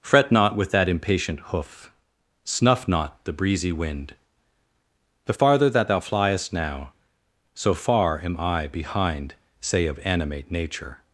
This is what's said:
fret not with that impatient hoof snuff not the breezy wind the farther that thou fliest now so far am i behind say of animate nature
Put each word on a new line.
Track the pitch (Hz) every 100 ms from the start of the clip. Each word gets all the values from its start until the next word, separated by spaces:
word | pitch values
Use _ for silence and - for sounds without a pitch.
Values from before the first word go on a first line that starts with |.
fret | - - -
not | 113 101
with | 98 95
that | 101 90
impatient | 85 - 95 - 76
hoof | - 90 73 - - _ _ _ _ _
snuff | - - 123 123 -
not | 85 76 _
the | -
breezy | 76 95 95 90
wind | 82 82 71 69 - _ _ _ _ _ _ _ _ _ _
the | -
farther | - 139 143 143
that | 120 107
thou | 95
fliest | - 104 101 95 -
now | 87 78 69 69 _ _ _ _ _ _
so | - 104
far | 92 - 117 87 76
am | 87 85
i | 87 85 73
behind | 85 78 101 90 73 69 - _ _
say | - 92 80
of | 73
animate | 95 90 76 71 69
nature | 85 80 - 65 65 _